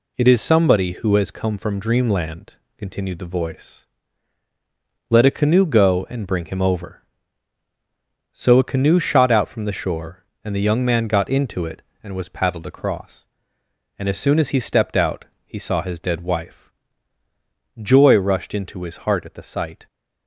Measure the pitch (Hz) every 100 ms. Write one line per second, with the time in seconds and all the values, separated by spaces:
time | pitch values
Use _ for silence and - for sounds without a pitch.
0 | _ - 123 123 - 160 165 104 92 87
1 | 110 101 98 - 113 104 107 98 110 123
2 | 123 98 80 80 98 _ _ _ 98 -
3 | 95 87 87 90 82 80 - - _ _
4 | _ _ _ _ _ _ _ _ _ _
5 | _ 117 135 - 147 175 180 113 98 90
6 | - 120 98 90 87 95 92 90 85 -
7 | _ _ _ _ _ _ _ _ _ _
8 | _ _ _ _ - 123 127 131 139 175
9 | - 139 127 110 85 - 104 98 95 82
10 | 82 - _ _ 107 101 104 113 123 120
11 | 110 101 - 135 139 - 82 - _ _
12 | 101 92 87 - 92 85 85 - 101 85
13 | - - _ _ _ _ _ _ _ -
14 | 98 95 139 156 143 131 - 117 104 98
15 | 82 - - _ _ 104 - 90 90 87
16 | 92 82 85 85 82 _ _ _ _ _
17 | _ _ _ _ _ _ _ - 101 131
18 | 143 110 95 95 - 104 98 95 87 -
19 | - 98 - - - 98 82 82 - _
20 | _ _